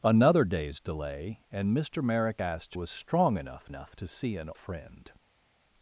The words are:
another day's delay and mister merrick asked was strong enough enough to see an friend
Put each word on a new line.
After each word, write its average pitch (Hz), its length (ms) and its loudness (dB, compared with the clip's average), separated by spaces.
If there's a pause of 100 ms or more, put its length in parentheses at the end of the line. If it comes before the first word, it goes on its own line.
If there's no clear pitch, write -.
another 120 420 8
day's 78 340 -4
delay 76 600 -6 (100)
and 101 240 0
mister 156 260 -2
merrick 113 400 0
asked 87 360 -6
was 87 180 -8
strong 165 480 0
enough 67 320 -12
enough - 300 -14
to 92 120 -10
see 113 280 -6
an 78 160 -8
friend - 600 -12 (720)